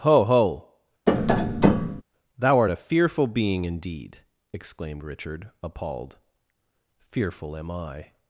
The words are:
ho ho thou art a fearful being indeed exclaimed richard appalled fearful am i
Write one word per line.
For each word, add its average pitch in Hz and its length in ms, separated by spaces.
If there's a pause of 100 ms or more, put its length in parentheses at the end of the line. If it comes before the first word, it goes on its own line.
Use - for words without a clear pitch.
ho 147 240
ho 107 480 (1600)
thou 127 220
art 107 100
a 87 80
fearful 165 500
being 104 380
indeed 85 600 (260)
exclaimed 76 500
richard 78 480 (140)
appalled 67 540 (800)
fearful 80 580
am 80 160
i 78 400 (180)